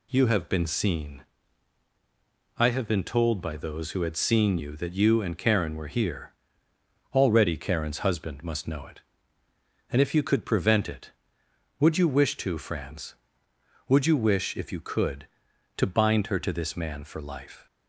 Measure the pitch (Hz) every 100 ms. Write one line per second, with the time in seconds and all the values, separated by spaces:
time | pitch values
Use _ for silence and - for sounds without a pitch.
0 | _ 127 120 107 82 92 82 - 104 82
1 | 73 69 - _ _ _ _ _ _ _
2 | _ _ _ _ _ - 120 120 113 104
3 | - 120 120 104 80 78 78 76 78 95
4 | 85 80 - 113 104 90 73 78 87 90
5 | 107 113 95 85 117 104 80 78 78 120
6 | 98 71 - _ _ _ _ _ _ _
7 | _ 131 135 110 95 80 - 85 78 76
8 | 98 85 80 71 82 78 - 78 65 -
9 | _ _ _ _ _ _ _ _ _ 123
10 | 139 156 - 135 - 104 90 107 90 67
11 | - _ _ _ _ _ _ _ 156 165
12 | 170 135 143 - 98 82 - 78 69 73
13 | - - _ _ _ _ _ _ - 139
14 | 143 147 110 98 - - 80 87 - -
15 | 85 69 - _ _ _ _ - 107 110
16 | 107 110 98 95 95 85 82 - 80 73
17 | 71 78 71 69 - - _ _